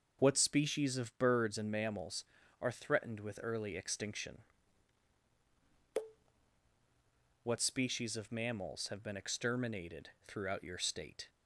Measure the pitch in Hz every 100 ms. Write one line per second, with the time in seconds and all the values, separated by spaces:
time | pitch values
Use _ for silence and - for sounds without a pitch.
0 | _ _ 135 139 - 143 147 - 143 127
1 | 117 _ 127 123 110 110 107 107 110 98
2 | 85 - - - - _ 127 - - 147
3 | - 107 104 - 117 113 107 87 - -
4 | 104 - - 65 - _ _ _ _ _
5 | _ _ _ _ _ _ _ _ _ -
6 | - - _ _ _ _ _ _ _ _
7 | _ _ _ _ 120 117 - - 127 -
8 | 117 110 104 113 117 113 87 - - 101
9 | 110 98 - - 120 123 120 104 85 80
10 | - - - - 95 98 76 90 - -
11 | 80 - - _